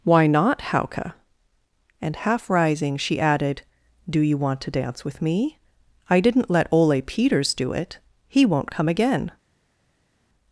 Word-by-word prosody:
"Why 165 -2 +6
not, 150 0 +3
Hauke?" - - -4 0.9
and 155 - -5
half 225 +4 -2
rising 155 -5 +1
she 140 - -2
added: 145 -3 0 0.5
"Do 165 -2 0
you 150 0 +2
want 140 -2 -2
to - - -8
dance 130 -2 -5
with 145 +4 -9
me? 195 - -2 0.5
I 180 0 +5
didn't 240 0 +2
let 170 -3 +2
Ole 160 -4 +4
Peters 220 - +1
do 130 -1 -4
it; 165 +3 -7 0.3
he 275 +1 +4
won't 150 - +1
come 165 -2 -1
again!" 220 +10 0
160 Hz, 150 wpm, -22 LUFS, 145-185 Hz, 0.9 s, Why